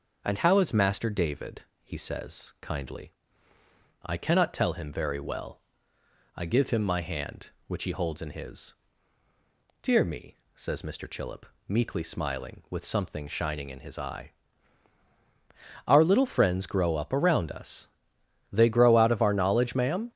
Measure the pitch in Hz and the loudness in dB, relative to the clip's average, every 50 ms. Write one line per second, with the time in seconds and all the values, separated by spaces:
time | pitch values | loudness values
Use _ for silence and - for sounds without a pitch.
0 | _ _ _ _ _ 107 104 - - 170 190 202 185 - - 107 101 98 98 - | _ _ _ _ _ -4 -2 2 4 4 4 4 2 2 2 2 2 2 2 0
1 | - 113 104 98 87 76 71 - 57 53 - - - _ _ _ _ _ 90 82 | -2 -2 0 0 0 0 -2 -6 -8 -10 -10 -12 -20 _ _ _ _ _ -8 -8
2 | - - 71 - - - - - - - _ _ - - 80 71 67 65 - - | -4 -4 -6 -6 -6 -10 -12 -14 -14 -16 _ _ -8 -6 -6 -6 -4 -8 -10 -12
3 | - 78 _ _ _ _ _ _ _ _ _ _ _ _ _ _ _ _ _ _ | -12 -16 _ _ _ _ _ _ _ _ _ _ _ _ _ _ _ _ _ _
4 | - - 87 87 - - 170 185 175 - - - 120 - 82 90 82 76 - 85 | -6 -6 -6 -4 0 2 2 2 2 0 2 0 0 0 0 -4 -6 -6 -4 -2
5 | 78 73 71 71 71 73 64 50 50 - - _ _ _ _ _ _ _ _ _ | -2 -2 -2 -4 -4 -6 -6 -6 -6 -10 -14 _ _ _ _ _ _ _ _ _
6 | _ _ _ _ _ _ _ - 87 82 107 127 139 - 123 110 107 95 90 87 | _ _ _ _ _ _ _ -8 -4 2 2 2 2 2 0 0 2 2 0 0
7 | 82 78 85 73 73 71 - - - - _ _ _ _ 90 - - 95 85 - | -2 -4 -4 -4 -6 -6 -10 -14 -18 -20 _ _ _ _ -6 -4 -2 -4 -2 -2
8 | 90 82 78 - 82 78 71 73 71 65 - - - - - _ _ _ _ _ | -2 -4 -2 -6 -8 -8 -8 -8 -10 -10 -10 -12 -14 -14 -16 _ _ _ _ _
9 | _ _ _ _ _ _ _ _ _ _ _ _ _ _ _ _ - - 247 220 | _ _ _ _ _ _ _ _ _ _ _ _ _ _ _ _ 0 2 4 4
10 | 120 87 76 64 - - _ _ _ _ _ - - - 78 71 - 78 76 - | 4 2 -2 -6 -10 -16 _ _ _ _ _ -8 -4 -4 -4 -4 -4 -8 -8 -8
11 | - - - - 76 62 53 - - - _ _ _ - 98 117 117 - - 92 | -10 -10 -6 -6 -6 -6 -6 -10 -14 -20 _ _ _ -2 0 0 0 0 -2 -4
12 | 80 - - 85 80 69 67 65 65 65 - 82 _ _ 92 85 - - - 107 | -4 -4 -4 -4 -2 -2 -2 -4 -6 -10 -12 -16 _ _ -8 -6 -4 -2 -2 -2
13 | 95 - - 76 73 71 - - 85 78 76 73 71 69 67 67 67 76 - - | -2 -2 -6 -8 -8 -8 -6 -4 -4 -4 -4 -4 -8 -10 -10 -12 -12 -10 -8 -8
14 | 69 67 - - 67 - _ _ _ _ _ _ _ _ _ _ _ _ _ _ | -8 -8 -8 -10 -14 -16 _ _ _ _ _ _ _ _ _ _ _ _ _ _
15 | _ _ _ _ _ _ _ _ _ _ _ - - - - - - - 131 147 | _ _ _ _ _ _ _ _ _ _ _ -20 -20 -20 -20 -12 2 6 6 6
16 | 160 165 196 247 269 - - - 110 92 90 92 92 - - 98 87 85 80 76 | 8 6 6 4 4 2 4 4 4 4 4 0 -2 0 0 2 2 2 2 0
17 | 76 - 131 139 156 180 160 110 85 - - - - - - - - _ _ _ | -2 -2 -2 0 2 2 2 2 0 -2 -8 -10 -8 -8 -8 -8 -10 _ _ _
18 | _ _ _ _ _ _ _ _ _ _ - 101 113 117 107 120 123 120 117 113 | _ _ _ _ _ _ _ _ _ _ 4 4 4 6 8 6 8 8 8 8
19 | 113 113 117 101 113 104 101 101 92 98 101 117 123 117 - 131 123 131 165 202 | 6 6 4 4 2 2 4 4 2 4 4 2 0 0 0 -2 -2 0 -2 -4
20 | 226 240 _ | -6 -6 _